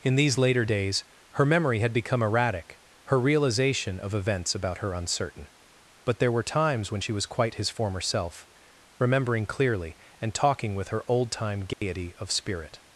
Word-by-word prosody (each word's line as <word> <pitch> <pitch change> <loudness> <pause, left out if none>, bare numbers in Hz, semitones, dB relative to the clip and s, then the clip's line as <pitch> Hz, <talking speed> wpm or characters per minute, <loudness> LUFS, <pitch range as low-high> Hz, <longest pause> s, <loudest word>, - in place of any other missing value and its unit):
In 130 -1 +2
these 140 -2 +5
later 130 -2 +4
days 100 -3 0 0.3
her 140 - +4
memory 145 -8 +4
had 120 +1 +1
become 120 +1 0
erratic, 110 -5 0 0.3
her 135 - +3
realization 130 -7 +2
of 100 +2 -6
events 100 -3 0
about 90 -2 -4
her 105 -3 -4
uncertain, 90 0 -4 0.6
but 125 -3 0
there 125 -2 +4
were 115 -1 +1
times 150 - +1
when 105 -2 -4
she 100 +4 -3
was 100 -1 -1
quite 115 -3 -1
his 105 -2 -1
former 100 -5 -3
self, - - -2 0.5
remembering 125 -4 +2
clearly 110 - -1 0.2
and 115 -2 -4
talking 125 -8 +2
with 95 -1 -5
her 110 0 -3
old 125 -1 +1
time 105 -3 -4
gaiety 90 -2 -6
of - - -9
spirit. - - -3
115 Hz, 175 wpm, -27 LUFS, 100-130 Hz, 0.6 s, these